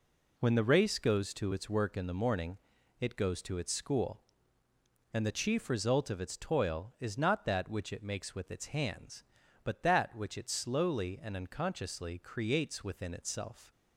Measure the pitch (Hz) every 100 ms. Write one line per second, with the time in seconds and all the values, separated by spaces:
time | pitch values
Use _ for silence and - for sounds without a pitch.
0 | _ _ _ _ 123 117 110 160 214 -
1 | 123 104 101 - 101 95 - 107 104 104
2 | 90 90 120 98 85 98 _ _ _ _
3 | 120 - 98 90 - 90 85 - - 135
4 | 95 - _ _ _ _ _ _ _ _
5 | _ 113 107 - - 226 - 120 107 131
6 | - 90 90 - - 156 95 80 104 _
7 | 120 101 165 214 - 95 92 107 - 101
8 | 104 101 - 98 92 92 - 147 127 -
9 | - - _ _ _ _ - - 170 180
10 | - 110 101 - - - - 131 180 131
11 | 90 98 113 95 90 - 175 - 95 -
12 | 87 87 - - 107 151 143 - 101 -
13 | 87 87 - - 110 - - _ _